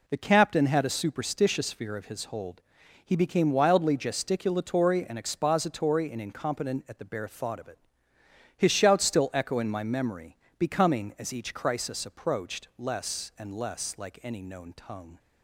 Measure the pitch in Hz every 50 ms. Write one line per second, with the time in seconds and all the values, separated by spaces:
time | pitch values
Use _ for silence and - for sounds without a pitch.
0 | _ _ 147 - - - 202 208 208 202 - 160 143 135 151 147 135 131 - -
1 | - 160 - - 120 - - - 202 190 - - 135 - - _ 117 107 104 104
2 | - - 110 - - - - 110 95 90 90 - _ _ _ _ - - - -
3 | _ _ 185 160 180 165 - 180 165 151 135 135 143 160 180 185 165 156 143 131
4 | - 123 107 - - - 190 - - 196 180 180 170 - - 175 175 180 180 180
5 | - - 117 113 - - - _ 151 147 160 160 - 165 - - 160 151 151 165
6 | 160 143 117 113 107 101 - - - 151 147 - 151 135 131 131 - - 113 _
7 | 104 - - 110 107 101 - - 131 117 110 90 - - - _ _ _ _ _
8 | _ _ _ _ _ _ _ - - _ _ _ - 175 - - - 202 196 190
9 | - - - 165 139 - - 139 131 - 139 120 113 107 107 107 107 110 123 131
10 | 131 120 98 87 80 82 - _ _ _ _ _ 175 151 - - 190 175 147 113
11 | 101 104 - - 110 - 131 120 - - - - - 143 123 123 - - 113 -
12 | - 110 _ - - 170 143 107 90 - - - - _ _ - 120 131 123 101
13 | - - - - - - _ - 107 101 98 107 120 110 87 - - - - -
14 | 101 95 - - - 123 117 101 95 92 95 92 87 85 85 - - - 110 95
15 | 85 82 80 - _ _ _ _